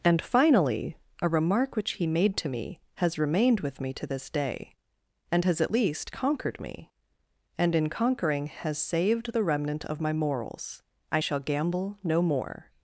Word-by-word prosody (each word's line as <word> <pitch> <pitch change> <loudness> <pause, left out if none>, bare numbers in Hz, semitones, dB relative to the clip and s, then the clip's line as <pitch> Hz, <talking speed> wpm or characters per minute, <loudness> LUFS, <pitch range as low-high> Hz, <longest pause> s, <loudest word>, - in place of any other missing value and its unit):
And 170 -2 +5
finally, 245 - +4 0.2
a 175 - +2
remark 185 +12 +2
which 215 -1 -1
he 170 - -2
made 180 +5 +2
to 150 - -1
me 130 - -6 0.2
has 175 -3 0
remained 200 +11 +4
with 140 -5 -5
me 130 -1 -4
to 135 - -7
this 135 -1 -6
day, 145 -5 -4 0.6
and 175 +1 +3
has 175 -3 +2
at - - +1
least 205 -9 0
conquered 285 +3 -2
me; - - -11 0.7
and 170 -1 +2
in 155 -1 +3
conquering 160 - 0
has 155 -1 -5
saved 210 +10 0
the 230 -2 +1
remnant 150 -3 -1
of 155 +1 -5
my 155 -1 0
morals: 145 -7 -4 0.3
I 155 - +2
shall 145 -2 0
gamble 175 +8 -2
no 165 -1 +2
more. 150 -7 -2
165 Hz, 175 wpm, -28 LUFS, 150-195 Hz, 0.7 s, And